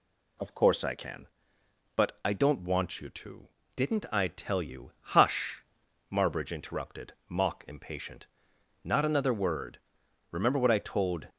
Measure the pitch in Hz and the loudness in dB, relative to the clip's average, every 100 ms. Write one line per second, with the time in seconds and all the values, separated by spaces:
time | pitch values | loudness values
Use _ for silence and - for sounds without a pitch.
0 | _ _ _ _ 101 - 104 - 73 64 | _ _ _ _ -10 4 6 6 -2 -4
1 | 62 50 - _ _ _ _ _ _ - | -10 -12 -16 _ _ _ _ _ _ 0
2 | 107 - 101 101 139 143 87 92 90 - | 0 0 -4 2 2 2 2 0 0 -6
3 | 71 - 104 101 - _ _ - 123 220 | -10 -12 -14 -16 -20 _ _ -4 0 -2
4 | - 104 92 - - 95 76 64 60 _ | 0 0 0 -2 -2 -2 -2 -8 -14 _
5 | - 170 104 - - - _ _ _ _ | 2 4 4 2 -6 -8 _ _ _ _
6 | _ 98 92 78 73 80 - 80 67 - | _ 2 2 0 -4 -6 -6 -8 -8 -12
7 | 64 - _ 87 95 - - 73 - 73 | -14 -18 _ 0 0 -2 -14 -14 -10 -10
8 | - 62 - _ _ _ _ _ - 120 | -10 -14 -20 _ _ _ _ _ -2 0
9 | 151 151 131 107 95 76 64 - _ _ | 2 2 0 0 0 0 -6 -14 _ _
10 | _ _ _ 85 113 139 123 110 - 104 | _ _ _ -2 0 2 2 2 0 0
11 | 92 87 - | 0 -2 -6